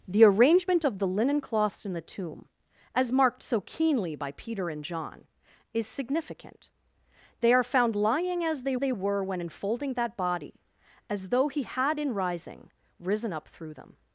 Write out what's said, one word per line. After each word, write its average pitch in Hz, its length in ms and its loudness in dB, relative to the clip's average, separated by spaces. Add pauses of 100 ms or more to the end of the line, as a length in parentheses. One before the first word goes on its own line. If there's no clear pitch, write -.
The 202 160 6
arrangement 294 600 6
of 214 160 0
the 196 80 0
linen 247 340 0
cloths 214 440 -2
in 196 80 -4
the 170 80 -4
tomb, - 460 -10 (480)
as 254 160 2
marked 262 320 2
so 214 180 0
keenly 247 540 0
by 143 160 -6
Peter 190 380 -6
and 151 140 -6
John, 151 420 -8 (480)
is 226 140 0
significant. - 840 -6 (680)
They 240 140 6
are 247 100 4
found 240 320 2
lying 339 480 0
as 311 200 -2
they 262 160 0
they 269 120 0
were 202 320 -2
when 190 180 -4
enfolding 233 540 -4
that 240 220 -4
body, 180 380 -4 (540)
as 190 200 -4
though 247 200 2
He 277 140 -4
had 262 360 -2
in 294 160 -2
rising 175 560 -4 (280)
risen 202 340 -2
up 156 160 -8
through 156 260 -12
them. - 220 -18 (180)